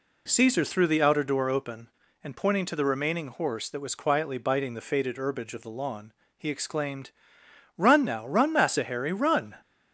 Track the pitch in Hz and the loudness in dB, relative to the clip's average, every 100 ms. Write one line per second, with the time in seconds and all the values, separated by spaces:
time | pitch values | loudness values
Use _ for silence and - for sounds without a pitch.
0 | _ _ - - 254 214 143 185 170 156 | _ _ -2 4 4 4 0 2 2 4
1 | 147 147 139 135 131 135 127 113 117 _ | 4 4 2 0 2 -2 -4 -14 -16 _
2 | _ _ 151 - 196 202 180 156 139 135 | _ _ -14 -2 0 0 -2 0 0 0
3 | 151 170 143 - 156 113 - 143 139 - | -2 -4 -6 -4 -4 -4 -6 -8 -8 -4
4 | 151 147 156 131 135 139 135 117 - 143 | 0 0 0 -4 0 0 -2 -8 -2 0
5 | 127 123 135 135 110 120 117 113 139 107 | 0 -2 -4 -4 -8 -10 -12 -8 -8 -8
6 | 110 _ _ _ 151 139 - 156 143 139 | -14 _ _ _ -6 -6 -6 -4 -4 -8
7 | 131 _ _ _ - - _ - 196 302 | -14 _ _ _ -20 -20 _ 2 6 6
8 | 220 113 117 180 302 311 156 - 117 123 | 4 -2 0 2 4 4 2 2 -2 -4
9 | 139 196 294 294 107 101 _ _ _ | -4 0 0 0 -2 -18 _ _ _